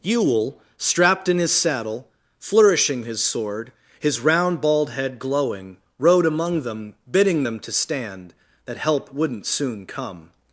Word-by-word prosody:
Ewell, 155 - 0 0.2
strapped 190 +2 +3
in 180 - +3
his 170 -2 +1
saddle, 130 -8 0 0.3
flourishing 190 - +4
his 115 -1 -3
sword, 110 +2 -3 0.3
his 145 -5 0
round, 165 +5 +2
bald 150 -1 +1
head 135 -2 -5
glowing, 130 -9 -4 0.2
rode 175 +4 +5
among 165 +1 -1
them, 110 -4 -9
bidding 185 -3 +3
them 115 -4 -3
to - - -12
stand, 100 - -3 0.3
that - - -9
help 150 -3 -2
wouldn't 140 -8 -4
soon 120 -9 -3
come. 90 -10 -11
140 Hz, 145 wpm, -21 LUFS, 115-170 Hz, 0.3 s, rode